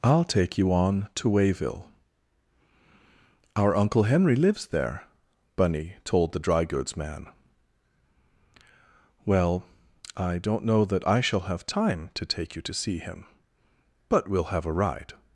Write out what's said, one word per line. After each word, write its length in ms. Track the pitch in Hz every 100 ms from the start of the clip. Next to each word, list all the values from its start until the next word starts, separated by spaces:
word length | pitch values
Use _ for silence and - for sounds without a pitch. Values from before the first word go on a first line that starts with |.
"I'll 200 | 120 156
take 340 | 170 104 87 -
you 160 | 92
on 360 | 90 92 98 101
to 160 | - 117
Wayville." 600 | 101 98 90 67 - - _ _ _ _ _ _ _ _ _ _ _ _ _ _ _ _
"Our 200 | - 101
Uncle 340 | 95 104 117 107
Henry 260 | 147 185
lives 300 | 123 185 208
there," 400 | - 78 62 - - _ _ _ _
Bunny 420 | - 90 78 82 -
told 280 | - 92 82
the 80 | 87
dry 240 | 80 82
goods 320 | 82 69 65 -
man. 300 | 76 73 - _ _ _ _ _ _ _ _ _ _ _ _ _ - _ _ _ _ _ -
"Well, 360 | 95 87 90 - _ _ _ - -
I 220 | 90 87
don't 260 | 104 107
know 200 | 113 110
that 220 | 98 95 -
I 140 | 113
shall 200 | - 101
have 260 | 90 87 -
time 420 | 208 220 90 80
to 100 | -
take 300 | - - 82
you 80 | 80
to 100 | -
see 240 | - - 87
him, 300 | 92 87 - _ _ _ _ _ _ _ _
but 180 | 220 -
we'll 220 | 95 82
have 160 | 90
a 80 | 78
ride." 400 | 80 98 60 - - _